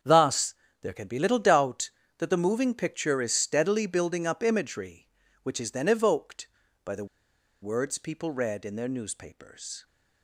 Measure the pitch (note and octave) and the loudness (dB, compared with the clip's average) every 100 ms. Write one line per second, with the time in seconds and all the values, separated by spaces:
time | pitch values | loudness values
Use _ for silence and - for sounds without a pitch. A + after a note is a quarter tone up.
0 | C3 D#3+ D3 - - - _ _ G2+ F#2 | 8 8 8 2 -4 -8 _ _ -10 -8
1 | F#2+ A#2+ F#3+ A#3+ G3+ D3+ C3+ A#2+ - _ | -8 -2 0 4 6 6 4 -4 -10 _
2 | _ _ E3 F3+ F3 A3+ C4 A#3 E3+ - | _ _ -2 2 2 2 -2 -2 -4 -2
3 | D#3 C3+ A#2 - - D3 E3 G#3+ G#3 F3 | -2 0 0 -2 0 2 2 0 0 0
4 | F3 F3 E3+ D#3 A3+ A3 C3+ - F#2 F2 | 0 -2 -4 0 0 0 -2 -8 -12 -14
5 | _ _ _ _ C3 B2+ A2 B2+ D#3+ A3+ | _ _ _ _ -8 -6 -6 -2 0 2
6 | A3 D3 - - - _ _ _ - G2+ | 2 2 -4 -20 -20 _ _ _ -10 -8
7 | G2+ _ _ _ _ _ G2+ A2+ C#3 - | -10 _ _ _ _ _ -6 -4 -4 -6
8 | - D#3 E3 B2+ A#2 G#2 G#2 G#2 B2 B2+ | -10 -8 -6 -4 -4 -4 -8 -6 -6 -6
9 | G#2 - - - - - - - _ _ | -8 -12 -16 -20 -20 -18 -14 -14 _ _
10 | _ _ | _ _